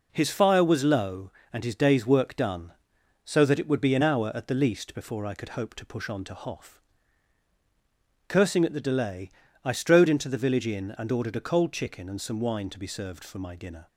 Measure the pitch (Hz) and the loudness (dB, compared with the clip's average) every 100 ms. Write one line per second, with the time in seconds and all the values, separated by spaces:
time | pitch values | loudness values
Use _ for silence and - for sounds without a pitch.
0 | _ - 147 - 196 185 170 156 143 139 | _ -2 -2 4 4 6 4 4 4 2
1 | 98 92 95 _ _ 117 117 - 143 135 | 0 -8 -14 _ _ -8 -6 2 4 4
2 | 110 135 123 - 113 90 85 _ _ _ | 4 2 2 -2 -2 -2 -10 _ _ _
3 | _ _ - 151 143 143 151 139 139 131 | _ _ -2 4 4 4 2 0 2 4
4 | 156 131 107 117 - 131 139 101 - - | 2 2 -2 -6 -4 0 0 -2 -12 -14
5 | - 110 104 95 - - 110 - - 110 | -8 -6 -6 -8 -10 -8 -10 -12 -14 -12
6 | - 101 95 95 - 95 - _ _ _ | -8 -8 -10 -10 -12 -12 -18 _ _ _
7 | _ _ _ _ _ _ _ _ _ _ | _ _ _ _ _ _ _ _ _ _
8 | _ _ _ 180 202 185 165 147 139 131 | _ _ _ 2 4 4 2 0 -2 -2
9 | 110 92 95 _ _ _ 131 117 - 170 | -2 -6 -14 _ _ _ -6 -4 6 8
10 | 170 147 143 127 131 127 113 101 95 - | 8 4 -2 -2 0 0 -2 -6 -8 -8
11 | 113 123 117 110 - 170 170 - 120 - | -4 -2 -2 -6 0 0 0 -4 -8 -8
12 | 92 98 - 110 120 107 98 95 95 - | -10 -10 -6 -4 -2 -4 -6 -10 -10 -8
13 | 95 85 - 95 90 87 92 76 80 | -10 -10 -14 -12 -10 -10 -14 -14 -18